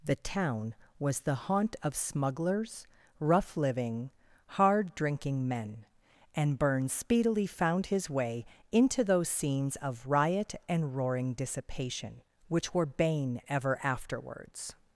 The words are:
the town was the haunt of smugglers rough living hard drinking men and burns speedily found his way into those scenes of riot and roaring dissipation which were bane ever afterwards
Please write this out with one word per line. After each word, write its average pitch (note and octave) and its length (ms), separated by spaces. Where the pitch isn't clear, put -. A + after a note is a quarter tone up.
the D3 120
town A2+ 600
was C#3+ 220
the C#3+ 140
haunt G3 480
of D3 120
smugglers E3 920
rough E3 360
living B2 560
hard G3 480
drinking C#3 520
men A2+ 380
and D3 220
burns C3 340
speedily A3+ 540
found F3+ 420
his G3 220
way A#2+ 360
into B3+ 320
those F#3 260
scenes C#3 480
of B2 300
riot D#3+ 480
and D#3+ 280
roaring B2+ 380
dissipation B2 880
which E3 260
were F3 120
bane C#3+ 640
ever C3+ 360
afterwards - 920